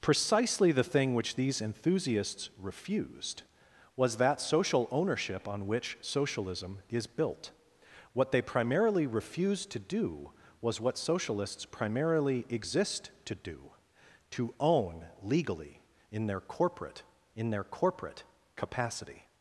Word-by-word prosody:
Precisely 190 - +5
the 130 -5 +4
thing 135 0 +3
which 115 -1 0
these 130 -2 +1
enthusiasts 110 - 0
refused - - -5 0.5
was 125 -3 +2
that 130 +2 +4
social 155 - +3
ownership 130 - 0
on 100 -1 -6
which 115 +4 -2
Socialism 100 -9 -2
is 120 -2 -1
built; - - -3 0.6
what 130 +2 +2
they 130 - +5
primarily 160 - +3
refused 180 - -1
to - - -6
do 80 - -4 0.3
was 115 -1 -1
what 130 +2 0
Socialists 100 - -1
primarily 135 +2 +1
exist 105 -8 -1
to - - -5
do; - - -13 0.6
to 120 -2 -4
own 100 - +3
legally 95 - -2 0.3
in 110 0 -2
their 95 -2 -2
corporate 175 - -2 0.3
in 115 +1 -2
their 100 -2 -2
corporate 180 - -2 0.3
capacity. - - -5
125 Hz, 120 wpm, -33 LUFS, 105-160 Hz, 0.6 s, Precisely